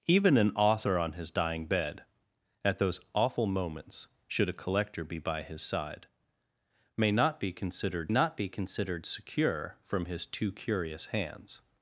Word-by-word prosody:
Even 190 Hz, -1 st, +8 dB
an 105 Hz, -4 st, +6 dB
author 105 Hz, -2 st, +4 dB
on 85 Hz, -2 st, 0 dB
his 85 Hz, -1 st, -5 dB
dying 80 Hz, -3 st, -1 dB
bed, -, -, 0 dB, 0.6 s
at -, -, +3 dB
those 90 Hz, -2 st, +1 dB
awful 120 Hz, +1 st, +3 dB
moments, 90 Hz, -6 st, -3 dB, 0.2 s
should -, -, +2 dB
a -, -, -2 dB
collector 100 Hz, -2 st, -1 dB
be 80 Hz, +1 st, -7 dB
by 80 Hz, 0 st, -3 dB
his 80 Hz, +1 st, -7 dB
side, -, -, -3 dB, 0.9 s
may 110 Hz, -2 st, +4 dB
not 150 Hz, +8 st, +4 dB
be 95 Hz, -2 st, -2 dB
considered 90 Hz, -2 st, -3 dB
not 135 Hz, +8 st, +4 dB
be 105 Hz, -, -2 dB
considered 95 Hz, -3 st, -4 dB
secure -, -, -1 dB
from 95 Hz, -4 st, -2 dB
his 85 Hz, -1 st, -4 dB
too 105 Hz, -2 st, -1 dB
curious 95 Hz, -7 st, -3 dB
hands. -, -, -5 dB
95 Hz, 155 wpm, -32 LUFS, 85-105 Hz, 0.9 s, Even